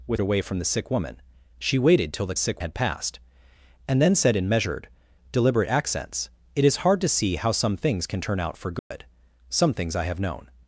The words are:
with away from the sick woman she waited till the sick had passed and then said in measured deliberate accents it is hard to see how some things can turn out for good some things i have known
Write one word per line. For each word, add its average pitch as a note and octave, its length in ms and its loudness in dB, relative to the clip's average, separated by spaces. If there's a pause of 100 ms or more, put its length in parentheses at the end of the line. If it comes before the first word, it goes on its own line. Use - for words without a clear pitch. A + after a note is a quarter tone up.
with A2 140 0
away G2 200 4
from F#2 180 -4
the F2 60 -2
sick - 260 -4
woman D#2+ 300 -2 (380)
she - 200 -2
waited B2 340 4
till G2+ 140 -4
the F2+ 100 -4
sick - 260 -4
had E2 160 -6
passed - 440 -4 (720)
and C3 120 2
then E3 140 6
said A#2+ 220 2
in F#2 120 0
measured G2+ 400 -2 (440)
deliberate A#2 380 2
accents - 600 -4 (240)
it C#3 100 0
is C#3 220 2
hard F#3 160 4
to F#3 60 0
see F#2 280 0
how A2+ 160 -2
some G#2 240 0
things G2 300 -2
can F#2+ 160 -4
turn G2+ 160 -2
out E2 180 -4
for - 140 -8
good - 340 -10 (460)
some D#3 240 2
things E2+ 220 -2
i F2 80 0
have F2 160 -4
known F2 280 -4 (200)